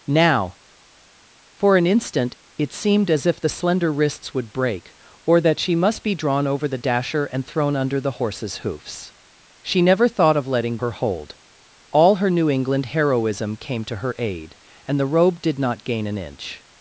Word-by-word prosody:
"Now!" 140 - +3 1.0
For 200 -1 +5
an 175 - +3
instant 175 - 0 0.2
it 150 -3 -3
seemed 205 -3 +2
as 155 +1 +1
if 170 - +1
the 155 - 0
slender 175 -1 0
wrists 150 0 -2
would 125 -5 -5
break, 120 -6 -4 0.3
or 170 +1 +7
that 160 -2 +2
she 175 - +1
must 195 +6 +1
be 210 -2 -1
drawn 140 -3 0
over 140 +2 -1
the 130 -2 -5
dasher 125 +4 -1
and 130 -1 -5
thrown 145 -1 -1
under 135 0 -1
the 140 -2 -4
horse's 105 -1 -5
hoofs. - - -9 0.5
She 180 -2 +1
never 190 +7 +6
thought 160 -9 +3
of 140 -3 -2
letting 120 -2 -1
her 120 0 -4
hold. 75 -7 -5 0.6
All 170 +8 +6
her 200 0 +1
New 170 -3 +2
England 135 -1 0
heroism 115 -7 0
came 115 -1 -6
to 120 - -6
her 125 +4 -4
aid, 90 -9 -6 0.3
and 140 +1 -1
the 135 0 0
robe 170 +2 +3
did 160 -4 -1
not 120 -5 -2
gain 115 -4 -3
an 105 0 -5
inch. 80 -7 -10
140 Hz, 185 wpm, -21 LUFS, 120-170 Hz, 1.0 s, or